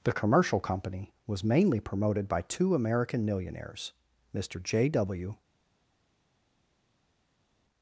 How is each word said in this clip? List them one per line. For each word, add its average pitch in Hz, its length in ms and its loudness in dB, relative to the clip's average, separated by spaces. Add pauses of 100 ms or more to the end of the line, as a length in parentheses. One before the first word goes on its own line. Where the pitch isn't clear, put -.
The 123 80 2
"Commercial" 117 480 2
Company 95 540 -6 (140)
was 95 160 -4
mainly 131 360 4
promoted 101 480 0
by 87 140 0
two 185 320 -2
American 120 500 0
millionaires, 90 720 -4 (400)
Mister 101 260 -6
J. 110 300 2
W 101 480 -2 (2500)